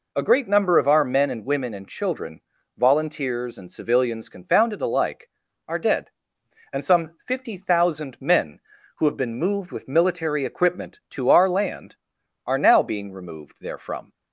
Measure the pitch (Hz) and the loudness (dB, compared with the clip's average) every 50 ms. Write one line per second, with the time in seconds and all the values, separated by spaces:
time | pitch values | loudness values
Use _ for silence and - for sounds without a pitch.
0 | _ _ _ 143 139 170 233 285 240 202 202 208 202 180 175 156 123 135 151 156 | _ _ _ -4 2 4 2 2 4 2 2 2 4 4 4 4 6 6 4 4
1 | 143 127 127 139 143 143 123 113 101 127 143 143 131 120 107 98 98 - - - | 4 2 2 2 2 2 -2 -6 -2 -2 -2 -2 -2 -6 -6 -8 -10 -10 -8 -4
2 | 104 - 160 - 85 80 80 82 _ _ _ _ _ _ _ - 120 127 143 151 | -4 -4 -2 -4 -6 -10 -10 -14 _ _ _ _ _ _ _ 2 4 4 4 4
3 | 156 156 - - 139 127 120 120 123 123 117 110 92 87 - - 98 101 120 127 | 0 -4 -6 -6 -4 -4 -4 -4 -6 -6 -8 -12 -12 -12 -12 -10 -2 2 2 2
4 | 131 120 113 113 110 - - 98 87 _ 170 202 226 233 214 160 135 117 120 135 | 2 2 -2 -6 -10 -12 -16 -18 -2 _ 2 2 2 2 -2 -4 -4 -2 0 0
5 | 113 80 76 _ - _ _ _ _ _ _ _ _ - 165 170 165 226 160 82 | 0 0 -4 _ -20 _ _ _ _ _ _ _ _ -8 -6 -2 0 0 0 0
6 | 73 _ _ _ _ _ _ _ _ _ _ _ _ _ - 139 143 - 180 170 | -2 _ _ _ _ _ _ _ _ _ _ _ _ _ -8 -6 2 4 4 4
7 | 165 160 _ _ _ - 254 262 _ 240 208 180 _ - 180 170 175 180 156 151 | 2 -4 _ _ _ -6 -6 -6 _ -10 -10 -8 _ 0 2 2 2 0 0 -4
8 | 151 135 120 _ 131 147 180 139 90 76 73 _ _ _ - _ _ _ _ _ | -8 -10 -10 _ 0 2 2 2 2 -2 -12 _ _ _ -20 _ _ _ _ _
9 | 160 151 123 113 131 117 113 120 156 196 202 202 180 175 131 113 - - 135 165 | 0 0 2 0 -4 -2 -2 -2 -2 0 -2 -2 -4 -6 -10 -10 -8 -8 -8 -4
10 | 175 185 175 - 165 156 147 147 139 120 _ - 180 175 175 190 190 175 _ _ | -4 -4 -4 -4 -6 -4 -4 -4 -4 -6 _ 0 0 0 0 -2 -12 -12 _ _
11 | _ _ - - 127 123 147 170 185 190 180 190 208 156 82 69 80 101 - _ | _ _ -8 -2 2 4 6 6 6 4 0 -2 -2 -2 -6 -10 -14 -18 -20 _
12 | _ _ _ _ _ _ _ _ _ - 131 135 160 214 247 202 127 110 110 104 | _ _ _ _ _ _ _ _ _ -4 -2 2 4 4 4 4 2 0 -4 -6
13 | 101 98 95 95 90 87 82 78 76 _ - _ 92 87 76 - - - 82 67 | -6 -8 -10 -10 -10 -10 -10 -12 -12 _ -18 _ -8 -8 -8 -8 -8 -8 -8 -8
14 | - 67 _ _ _ _ | -8 _ _ _ _ _